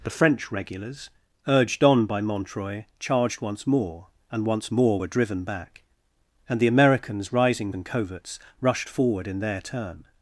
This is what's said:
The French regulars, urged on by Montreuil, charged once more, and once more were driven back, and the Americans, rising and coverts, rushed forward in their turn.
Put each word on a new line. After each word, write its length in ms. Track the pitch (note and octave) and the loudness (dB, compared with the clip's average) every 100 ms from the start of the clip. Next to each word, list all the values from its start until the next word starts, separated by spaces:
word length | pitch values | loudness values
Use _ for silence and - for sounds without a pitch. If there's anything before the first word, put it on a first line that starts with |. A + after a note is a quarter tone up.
The 60 | A#2 | -8
French 420 | - D#3+ C3 - | 2 2 2 -2
regulars, 600 | G2 F2+ F#2 A2 C#3 - _ _ _ - | -8 -8 -10 -12 -14 -20 _ _ _ 2
urged 360 | C3+ A#2+ - | 2 2 4
on 240 | C#3+ C3 G#2 | 6 6 2
by 140 | G#2 | -2
Montreuil, 640 | G#2+ G#2 F#2+ G#2 G2 G2+ G#2+ _ | -4 -6 -8 -8 -8 -10 -14 _
charged 400 | - C3 A#2+ - | -2 0 0 -2
once 280 | A2 G#2 - | -8 -6 0
more, 400 | C#3 F#2 E2 - _ _ | 0 -2 -8 -20 _ _
and 160 | A2 G#2+ | -4 -2
once 240 | A2 - | -2 0
more 280 | A2 B2 G2 | 2 4 2
were 100 | F#2 | 0
driven 360 | B2 A2 F#2+ | -2 0 -2
back, 380 | F#2 G2 E2 - _ _ _ _ _ _ - | -6 -8 -12 -20 _ _ _ _ _ _ -6
and 120 | A#2+ | 2
the 80 | A#2 | 4
Americans, 680 | B2 C#3+ C3 - G2+ G2 | 6 6 4 -2 -8 -2
rising 400 | B2 B2 A#2+ G2+ | 2 2 2 -4
and 140 | F#2 F2 | -8 -6
coverts, 540 | B2 G2 F2+ - - - _ | -4 -4 -10 -16 -18 -20 _
rushed 280 | B2+ A#2 - | -2 -2 -6
forward 400 | - B2 G2 F#2+ | 0 0 0 -4
in 100 | F#2+ | -4
their 220 | G#2+ F#2+ | -4 -6
turn. 460 | - B2+ G2+ E2 - _ | -8 -10 -10 -12 -20 _